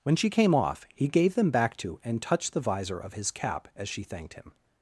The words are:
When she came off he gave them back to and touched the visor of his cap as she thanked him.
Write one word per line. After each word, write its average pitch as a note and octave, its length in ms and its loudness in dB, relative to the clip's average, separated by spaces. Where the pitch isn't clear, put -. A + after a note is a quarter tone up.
When D3 120 4
she A3 140 0
came G3+ 260 4
off F#2 300 0
he C#3 120 0
gave F3 280 4
them G3+ 160 4
back A#2 260 2
to C3+ 260 -8
and A2+ 180 -2
touched - 320 -2
the E3+ 60 -2
visor G2 400 -4
of - 180 -12
his G#2 160 -6
cap - 440 -6
as G2+ 140 -10
she - 140 -8
thanked F2+ 320 -12
him. - 180 -20